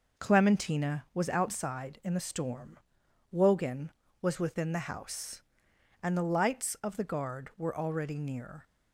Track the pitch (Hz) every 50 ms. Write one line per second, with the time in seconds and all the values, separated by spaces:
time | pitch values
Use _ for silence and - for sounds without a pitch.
0 | _ _ _ _ - - 202 196 196 208 208 190 - - 156 147 147 143 147 147
1 | - _ _ 175 175 151 - 175 185 208 - - - 139 127 131 135 135 151 -
2 | - 180 175 180 - - - - 160 127 123 127 123 139 165 - _ _ _ _
3 | _ _ _ _ _ _ - 170 190 196 196 175 170 127 127 139 147 160 _ _
4 | _ _ _ _ - 180 165 - 175 156 - - 160 160 165 170 - - - -
5 | - - - - - - - - _ _ _ _ _ _ _ _ _ _ _ _
6 | - 175 180 180 175 170 170 170 185 233 262 262 - - - - - 208 196 -
7 | 202 - 160 147 139 131 127 135 135 - _ - 165 165 - - 160 160 160 160
8 | 151 147 151 147 147 139 135 123 123 - - 151 - _ _ _ _ _